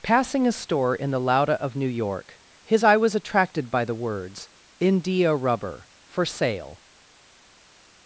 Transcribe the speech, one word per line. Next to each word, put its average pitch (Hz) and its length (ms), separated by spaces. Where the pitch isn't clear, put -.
Passing 254 440
a 233 40
store 127 440
in 139 160
the 131 100
lauda 135 400
of 127 140
New 135 120
York, 113 540
his 220 200
eye 214 140
was 220 160
attracted 185 560
by 120 160
the 117 80
words 101 560
"INDIA 180 560
RUBBER 113 540
FOR 180 200
SALE." 92 560